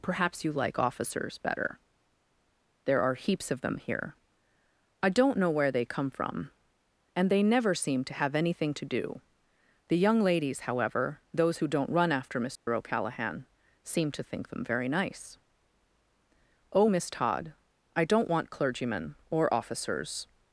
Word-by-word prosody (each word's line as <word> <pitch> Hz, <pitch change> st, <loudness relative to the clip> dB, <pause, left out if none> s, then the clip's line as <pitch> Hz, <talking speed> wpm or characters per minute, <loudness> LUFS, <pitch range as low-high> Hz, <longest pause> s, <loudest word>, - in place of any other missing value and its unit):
"Perhaps 185 Hz, -2 st, -1 dB
you 160 Hz, -, 0 dB
like 140 Hz, -2 st, -1 dB
officers -, -, -2 dB
better. -, -, -3 dB, 1.1 s
There 135 Hz, -, +4 dB
are 130 Hz, 0 st, +3 dB
heaps 165 Hz, +7 st, -2 dB
of 135 Hz, -, -2 dB
them -, -, -2 dB
here. -, -, -5 dB, 0.9 s
I 195 Hz, -, +6 dB
don't 250 Hz, +5 st, +5 dB
know 180 Hz, -3 st, +4 dB
where 145 Hz, -3 st, +3 dB
they 125 Hz, -2 st, +1 dB
come 140 Hz, +3 st, -3 dB
from, 130 Hz, -, -5 dB, 0.6 s
and 180 Hz, +2 st, +3 dB
they 200 Hz, 0 st, +5 dB
never 215 Hz, -3 st, +5 dB
seem 135 Hz, -4 st, 0 dB
to -, -, -8 dB
have 145 Hz, -3 st, 0 dB
anything 160 Hz, -1 st, +1 dB
to -, -, -7 dB
do. -, -, -4 dB, 0.7 s
The 165 Hz, -, +4 dB
young 215 Hz, +5 st, +5 dB
ladies, 165 Hz, -9 st, +2 dB
however 125 Hz, +3 st, -1 dB
those 165 Hz, +1 st, +2 dB
who 160 Hz, -, +1 dB
don't 145 Hz, -2 st, 0 dB
run 175 Hz, 0 st, +4 dB
after 135 Hz, -1 st, -1 dB
Mister 120 Hz, -1 st, -3 dB
O'Callaghan 115 Hz, -, -3 dB, 0.4 s
seem 160 Hz, -4 st, 0 dB
to -, -, -6 dB
think -, -, -9 dB
them -, -, -7 dB
very 120 Hz, +2 st, -1 dB
nice." 185 Hz, +8 st, -3 dB, 1.4 s
"Oh, 205 Hz, +3 st, +7 dB
Miss 180 Hz, -5 st, +2 dB
Todd, 160 Hz, -2 st, -2 dB, 0.4 s
I 165 Hz, -, +5 dB
don't 220 Hz, +2 st, +4 dB
want 165 Hz, -1 st, 0 dB
clergymen 125 Hz, -1 st, -3 dB
or 160 Hz, -1 st, +2 dB
officers." -, -, -3 dB
160 Hz, 155 wpm, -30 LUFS, 135-180 Hz, 1.4 s, Oh